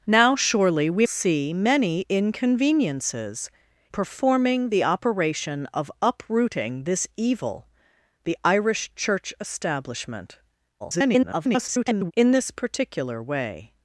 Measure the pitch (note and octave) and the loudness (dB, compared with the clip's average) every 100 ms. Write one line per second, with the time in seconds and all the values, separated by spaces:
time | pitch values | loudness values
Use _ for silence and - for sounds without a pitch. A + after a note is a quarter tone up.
0 | - A3 A#3+ C4+ - G#3+ F#3+ D#3 D#3 F3+ | 4 6 6 4 2 4 4 4 2 2
1 | A#3 - F#3 D#3 C#3+ F3 G#3+ C#4+ G3 E3 | 0 2 0 0 0 0 2 2 2 -2
2 | - G3 G#3 G#3+ B3 B3 C#4 D#4 G3 C3+ | 0 0 0 0 0 2 4 4 2 -2
3 | - A#2+ G#2+ A2 - _ _ _ _ - | -4 -6 -8 -10 -14 _ _ _ _ -6
4 | F#3+ - C4 C4 B3+ B3+ B3 G3+ C#3 F#3 | -6 0 2 2 2 0 0 0 2 0
5 | A#3+ G3 D#3+ D#3 - C#3+ C#3+ - D3 - | 0 0 -2 -2 -6 -8 -6 -6 -6 0
6 | A3 - - A3+ A#3+ D3+ A2 C3 C#3+ F#3 | -2 -2 -2 0 0 -2 -4 -6 -4 -4
7 | - - A#3 B3 A#2+ - - _ _ _ | -4 -4 -2 -2 -4 -8 -14 _ _ _
8 | _ _ - E3 E3+ G3+ G#3+ G#3+ - - | _ _ -6 0 2 2 2 -2 -8 -6
9 | - F#3+ - - - - F3+ C#3+ C3 A#2 | -2 -2 -4 -14 -12 -6 -4 -4 -6 -10
10 | - A2 F#2 - _ _ _ _ - C4+ | -8 -12 -12 -20 _ _ _ _ -6 0
11 | C4+ B3+ B3+ E3 B3 A#3+ - B3+ A#3+ G#3+ | 2 4 2 0 0 0 0 -2 0 0
12 | F#3 A#3 A#3+ C4 - - B3 - C4 - | 0 4 4 4 0 -6 -6 -4 -4 -4
13 | B2+ A#2 A#2 C#3+ A#2 E2 A2 _ | -4 -6 -4 -4 -4 -8 -16 _